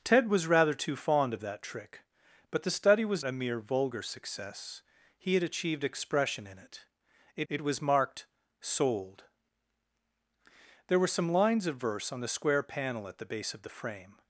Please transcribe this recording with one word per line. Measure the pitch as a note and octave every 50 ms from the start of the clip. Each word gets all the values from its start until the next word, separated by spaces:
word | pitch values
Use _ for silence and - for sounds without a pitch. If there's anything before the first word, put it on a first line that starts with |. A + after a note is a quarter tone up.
| _
Ted | - A3+ C4 B3 A3
was | G3+ F#3+ D#3+
rather | D#3+ E3+ E3 E3 D3+ C#3+
too | - - - C#3
fond | - - - D3+ D3 C#3 B2+ A2+
of | G#2
that | G#2+ G2+ G2+ -
trick; | - - - A#2 G#2 _ - - _ _ _ _ _ _ _ _ _ _
but | - D#3+ -
the | F#3
study | - - - G3 G#3 G#3+ A3
was | G#3 G3+ E3+ C#3+
a | C3
mere | C3 B2+ B2+ B2 A#2+ A#2
vulgar | G#2 G#2+ C3 C3 C#3 C3+ A#2 G#2
success | F#2+ - - - - - - - G2+ G2 G2+ - - - - - _ _ _ _ _ _ _
he | _ - F#3 F#3
had | F#3
achieved | F3 D#3 - - - E3+ D#3 C#3+ C#3+
expression | C3+ - - - _ - C#3+ C#3 - - - G#2
in | G2 F#2+ F#2
it. | F2+ - - - - _ _ _ _ _ _ _ _ _ _
It | - D3+ -
it | D3+ C#3+
was | D3+ D3 C3+ C#3
marked | D3+ C#3+ C#3+ C#3 C3 - _ - - _ _ _ _ _ _ _
"Sold." | - - - - D3 C3 A#2 G2+ F#2 F#2+ F#2+ - - _ _ _ _ _ _ _ _ _ _ _ _ _ _ _ _ _ _ _ _ _ _ _ _ - _ - - - - _ _
There | - F#3 F#3
were | F#3 E3+
some | - - F3 E3+
lines | E3+ F3+ G3+ A3 A#3 A3+ F#3
of | E3+ C#3+
verse | B2+ B2+ A2+ G#2 G2+ - -
on | C#3 B2
the | A#2+ A2+
square | - - - D3+ C#3+ C#3+
panel | C3 - - D3 C3+ C3 B2 A2+ G2+ F#2+
at | -
the | - A2+
base | G2 A#2 G#2+ G2 -
of | - A#2
the | - -
frame. | - - - A#2+ G#2 G2 F2+ F#2+ G2+ _ _